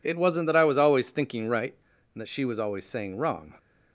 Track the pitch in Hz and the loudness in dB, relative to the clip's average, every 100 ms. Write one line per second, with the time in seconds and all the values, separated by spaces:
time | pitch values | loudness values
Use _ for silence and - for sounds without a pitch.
0 | - 170 180 165 160 160 156 139 147 135 | -4 0 0 2 2 4 4 4 4 4
1 | 120 - 135 120 110 117 127 _ _ _ | 0 -4 -4 -4 -2 -2 -2 _ _ _
2 | _ - 107 - 131 113 107 98 - 120 | _ -14 -10 -4 -4 -2 -4 -6 -8 -8
3 | 101 95 156 90 78 - _ _ _ | -8 -4 -4 -4 -10 -20 _ _ _